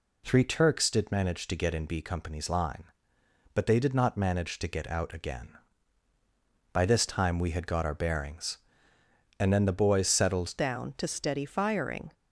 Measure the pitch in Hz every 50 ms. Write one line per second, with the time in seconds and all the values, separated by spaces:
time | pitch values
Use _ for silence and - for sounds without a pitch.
0 | _ _ _ _ - - - 127 127 - - - 160 160 139 - - - - -
1 | - - 101 98 95 90 87 - - - 92 82 87 85 82 80 78 73 82 80
2 | - - 95 80 - - 78 78 - - 85 87 87 73 - - - - _ _
3 | _ _ _ _ _ _ _ _ _ _ _ 104 90 - 110 120 131 139 127 131
4 | 123 113 - 101 98 92 90 90 87 - - - - 85 - 80 76 - 85 82
5 | 82 - - 80 - 78 65 60 60 - - - _ _ _ _ _ _ _ _
6 | _ _ _ _ _ _ _ _ _ _ _ _ _ _ _ 90 92 92 117 110
7 | - - - - 95 87 87 85 87 87 80 90 80 - 87 82 80 76 73 -
8 | 85 85 80 76 71 71 80 82 - - - - _ _ _ _ _ _ _ _
9 | _ _ _ _ _ _ _ _ 101 95 98 101 101 98 92 92 104 101 101 98
10 | 92 - - - 104 92 95 90 87 - - - 156 135 120 117 120 135 139 -
11 | - 165 - - - 151 139 143 143 - - 190 196 214 220 185 139 - 58 50
12 | - 160 _ _ _ _